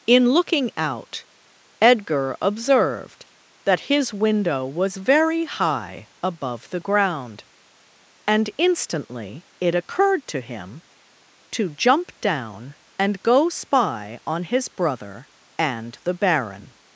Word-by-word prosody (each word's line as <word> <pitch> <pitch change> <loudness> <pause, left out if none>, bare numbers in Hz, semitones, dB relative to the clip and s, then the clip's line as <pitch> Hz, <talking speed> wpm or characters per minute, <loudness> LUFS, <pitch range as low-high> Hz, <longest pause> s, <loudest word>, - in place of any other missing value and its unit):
In 245 +1 +7
looking 295 -4 +2
out - - -5 0.6
Edgar 160 - +4
observed 230 +7 +1 0.4
that - - +3
his 280 -5 +1
window 205 -10 0
was 185 +9 -3
very 320 +10 +3
high - - -3 0.2
above 140 -10 -5
the 180 - -4
ground, 175 - -1 0.8
and 215 0 +3
instantly 155 - -2
it 175 -1 +1
occurred 380 - +1
to 140 - -5
him 120 - -13 0.7
to 215 -6 -2
jump 255 - +2
down 130 - -4 0.2
and 195 0 0
go 270 +8 +5
spy 140 - -1
on 165 +2 -3
his 255 +8 -1
brother 125 - -5 0.3
and 120 -7 -3
the 180 - -1
baron. 145 - -1
185 Hz, 115 wpm, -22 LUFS, -, 0.8 s, In